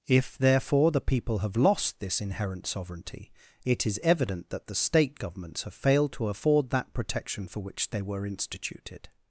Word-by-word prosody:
If, 130 -1 +3
therefore, 135 +3 +5
the 140 -3 +1
people 120 -4 -1
have 105 +1 -4
lost 180 - +3
this 100 0 -1
inherent 100 -2 -5
sovereignty, 90 -3 -7 0.3
it 125 -1 +1
is 105 -2 -1
evident 130 - +1
that - - -7
the - - -10
State 150 -3 +3
governments 85 -2 -7
have - - -12
failed 140 +1 +3
to 115 - -3
afford 145 +6 +2
that 130 -1 -1
protection 100 -3 -4
for 105 - -8
which 95 -1 -3
they 105 - -3
were 100 0 -5
instituted. 100 -1 -7
115 Hz, 175 wpm, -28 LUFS, 100-135 Hz, 0.3 s, therefore